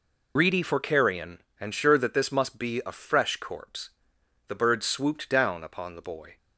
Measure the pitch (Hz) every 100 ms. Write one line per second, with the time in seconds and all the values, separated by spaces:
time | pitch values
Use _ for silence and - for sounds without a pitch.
0 | _ _ _ - 180 185 - 139 - 147
1 | 117 90 82 87 _ _ 104 - 147 147
2 | 120 135 131 135 127 110 120 117 92 -
3 | - 147 113 - - 80 - - - _
4 | _ _ _ _ _ 98 117 113 - -
5 | 143 151 - 135 120 87 80 - 90 85
6 | 90 80 76 - _